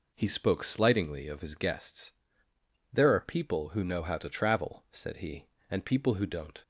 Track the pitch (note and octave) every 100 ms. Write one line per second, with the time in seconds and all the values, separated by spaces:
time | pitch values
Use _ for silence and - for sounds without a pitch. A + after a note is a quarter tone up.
0 | _ - G#2 - A2 E2+ - - A2+ A#2
1 | D#2+ C#2+ D2 D2 D#2 D2+ F#2+ - - -
2 | - _ _ _ _ _ _ _ _ B2
3 | C#3+ F#2+ - E3 D#3+ E2+ D2+ G#2+ F2+ F2
4 | D#2 D#2+ D2+ - G#2+ A2+ D#2+ - _ -
5 | - - E2 - - _ _ G2 - C3
6 | C3+ G2 G2 E2+ D#2 -